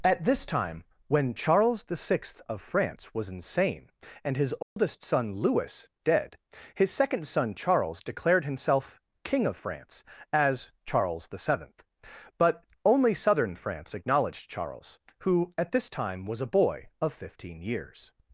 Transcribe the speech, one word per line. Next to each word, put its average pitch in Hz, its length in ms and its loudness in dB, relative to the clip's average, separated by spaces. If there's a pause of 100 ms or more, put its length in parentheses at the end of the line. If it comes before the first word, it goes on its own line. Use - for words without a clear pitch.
At 185 200 2
this 247 240 2
time, 87 360 -4 (260)
when 135 260 2
Charles 208 500 2
the 170 120 -6
Sixth. - 520 -2
of 107 140 -6
France - 500 -4
was 107 160 -4
insane, 92 600 -4 (340)
and 135 140 -2
his 135 200 0
oldest - 460 -4
son 120 300 0
Louis 131 560 -2 (160)
dead, - 320 0 (360)
his 196 160 2
second 190 380 0
son 120 260 0
Charles 104 480 0
declared 165 440 0
himself 139 520 0 (280)
King 262 200 2
of 101 120 -2
France, - 440 -10 (300)
as 143 400 2 (140)
Charles 90 420 0
the 95 100 -10
Seventh. 87 460 -4 (540)
But 170 260 4 (220)
only 240 280 6
southern 135 420 2
France - 380 -8
acknowledged 113 560 -2
Charles, - 500 -10 (180)
who 175 400 0
at 170 140 -2
this - 180 0
time 95 340 -6
was 110 160 -6
a 131 160 -2
boy 90 320 2 (140)
of 160 100 -2
fifteen 85 480 -14
years. 90 540 -8 (200)